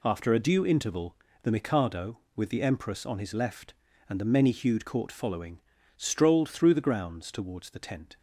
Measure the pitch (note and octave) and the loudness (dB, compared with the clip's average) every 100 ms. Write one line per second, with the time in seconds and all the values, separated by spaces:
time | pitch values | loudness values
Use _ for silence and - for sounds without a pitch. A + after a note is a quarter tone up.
0 | A#2+ A#2 - A2+ B2+ F#3+ F#3 D#3+ A2 F2 | 0 0 2 2 4 2 4 2 0 -6
1 | F2 _ _ _ B2 A2 - D3+ B2 F2+ | -8 _ _ _ -2 -2 2 2 2 -2
2 | F#2+ A#2 _ - G#2+ A#2 C3+ B2+ - F#2+ | -8 -12 _ -6 -4 0 0 -2 -4 -8
3 | - G#2 G2+ G#2+ A#2+ - - _ _ _ | -6 -8 -6 -4 -4 -6 -20 _ _ _
4 | _ G2 G#2+ C3+ C3+ A2+ B2+ A2 - B2 | _ -4 2 4 4 4 0 0 -2 -6
5 | - - A#2 F2 E2+ E2+ _ _ _ _ | -6 -6 -6 -4 -8 -14 _ _ _ _
6 | - - D#3 E3 D#3 - E3 D3+ C#3 A2 | -6 2 4 4 2 4 4 6 2 0
7 | F2+ E2 - - F#2 F2+ - - - F#2+ | -4 -10 -12 -10 -8 -10 -14 -16 -12 -12
8 | E2 - | -14 -20